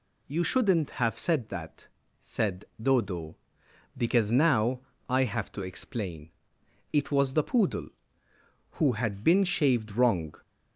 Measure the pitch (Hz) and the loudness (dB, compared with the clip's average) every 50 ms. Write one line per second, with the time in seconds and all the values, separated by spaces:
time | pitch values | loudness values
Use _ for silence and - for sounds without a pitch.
0 | _ _ _ _ _ _ 143 165 170 - - 254 233 196 180 165 151 - - - | _ _ _ _ _ _ -2 -2 -2 2 2 2 4 4 4 2 0 -2 -2 0
1 | 127 113 - - - - 165 139 110 - 98 85 80 82 _ - - _ _ _ | 0 0 0 -2 0 0 0 0 -2 -6 -8 -8 -8 -8 _ -20 -20 _ _ _
2 | _ _ _ _ - - - - 113 101 92 92 - _ _ - 113 135 135 127 | _ _ _ _ -10 -6 -2 0 0 0 0 -4 -14 _ _ -4 0 2 2 2
3 | 104 95 92 85 80 78 - _ _ _ _ _ _ _ _ - _ _ _ 123 | 2 0 -4 -4 -4 -8 -12 _ _ _ _ _ _ _ _ -20 _ _ _ -2
4 | 120 117 - 120 107 104 117 131 156 165 139 110 107 120 131 123 _ _ _ _ | -2 2 2 2 2 4 2 2 4 4 2 2 2 0 -2 -4 _ _ _ _
5 | _ - 127 131 131 107 98 117 98 - - 104 95 92 - - - _ - 120 | _ -2 0 0 0 0 -2 -4 -4 -4 -6 -6 -6 -6 -6 -8 -8 _ -4 -4
6 | 104 92 82 78 76 - _ _ _ _ _ _ _ _ _ _ _ _ - 147 | -4 -4 -6 -8 -12 -16 _ _ _ _ _ _ _ _ _ _ _ _ 0 0
7 | 143 - 147 139 139 131 131 151 147 - - 240 202 127 - 87 76 - _ _ | 0 2 2 2 2 2 2 -2 0 2 2 2 2 2 0 -4 -6 -8 _ _
8 | _ _ _ _ _ _ _ _ _ _ _ _ _ _ - - 160 139 113 98 | _ _ _ _ _ _ _ _ _ _ _ _ _ _ -4 0 0 0 2 0
9 | 120 113 101 98 107 151 180 196 196 180 - - 151 139 127 117 110 104 98 113 | -2 -4 -4 -2 0 2 2 2 2 0 -2 0 2 2 2 0 -2 -4 0 2
10 | 123 120 101 87 80 76 - - _ _ _ _ _ _ _ | 2 2 2 0 -4 -6 -10 -16 _ _ _ _ _ _ _